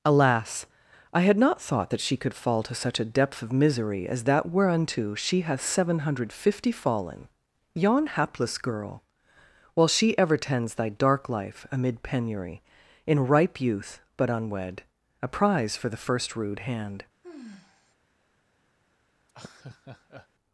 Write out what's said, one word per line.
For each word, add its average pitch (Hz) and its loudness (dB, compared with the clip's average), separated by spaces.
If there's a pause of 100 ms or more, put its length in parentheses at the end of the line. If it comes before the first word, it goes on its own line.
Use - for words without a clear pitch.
Alas, 135 4 (480)
I 170 4
had 196 6
not 269 4
thought 107 -2
that 117 -2
she - -2
could 127 -4
fall 113 0
to 120 -8
such - -4
a 113 0
depth 135 0
of 110 -8
misery 120 2
as 123 -4
that 139 2
whereunto 165 0
she 180 0
hath 151 -2
seven 175 0
hundred 135 -2
fifty - 0
fallen, 98 -4 (480)
yon 226 2
hapless - -2
girl! 107 -6 (720)
while 165 6
she 220 2
ever 160 4
tends 120 -2
thy 113 -2
dark 135 2
life 101 -6
amid 127 -2
penury, 110 -6 (420)
in 156 2
ripe 147 4
youth, 113 -2 (160)
but 127 0
unwed, 104 -6 (380)
a 131 -6
prize 165 0
for - -4
the - -6
first - -4
rude 104 -6
hand. 104 -8 (3500)